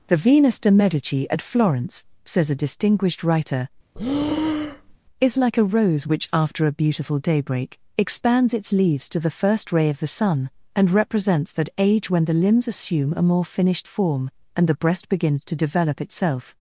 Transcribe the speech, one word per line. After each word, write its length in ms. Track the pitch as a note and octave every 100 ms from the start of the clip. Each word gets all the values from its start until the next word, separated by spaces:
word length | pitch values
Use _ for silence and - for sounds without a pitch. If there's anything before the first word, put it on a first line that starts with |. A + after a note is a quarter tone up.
| _
"The 100 | E3
Venus 420 | G3+ D4 C#4 -
de 120 | G#3+
Medici 580 | G3+ G3+ D3+ - C#3 C3+
at 140 | D#3+
Florence," 640 | - A#3+ G#3 B2+ B2 - - -
says 240 | - F#3 D3+
a 60 |
distinguished 680 | C#3 C#3+ - G#3 G3+ F#3+ -
writer, 460 | E3 E3 - C3 C3 - _ - A#3+ C#4+ D4 D4+ D#4 D4+ D4 C#4 - - _ _
"is 160 | C4 C4+
like 220 | B3+ A#3
a 60 |
rose 440 | G3+ A3 G#3 D3+ C#3+
which, 220 | D#3 -
after 340 | E3 D#3 - D#3
a 60 |
beautiful 480 | C#3+ D3+ D3 D3 D3
daybreak, 580 | E3+ D3+ C#3 B2+ B2+ - - -
expands 560 | G3+ - A#3+ B3 B3
its 180 | A3+ -
leaves 380 | G3 F#3+ C#3+ -
to 100 | E3+
the 100 | D#3
first 420 | - G3 A3 -
ray 180 | E3+ D#3
of 100 | C#3+
the 80 | D3+
sun, 420 | - G#3+ C#3+ C3 - -
and 160 | - F#3+
represents 600 | G3 G#3+ A3 G3 E3 -
that 180 | - D#3 -
age 320 | G3 G#3+ -
when 160 | F3+ E3
the 80 |
limbs 320 | E3 F#3+ A#3 A#3
assume 480 | - - D#3+ C#3 E3
a 60 |
more 220 | F3 F3
finished 440 | F3 - F3+ F3 -
form 420 | - F3+ C#3 C3 - - -
and 120 | E3
the 60 |
breast 360 | D3+ D#3+ F#3 -
begins 340 | F3 D#3+ C#3+
to 120 | - D3+
develop 460 | D3+ F3 D#3+ C#3+
itself." 540 | D3 - F3 C3 - _ _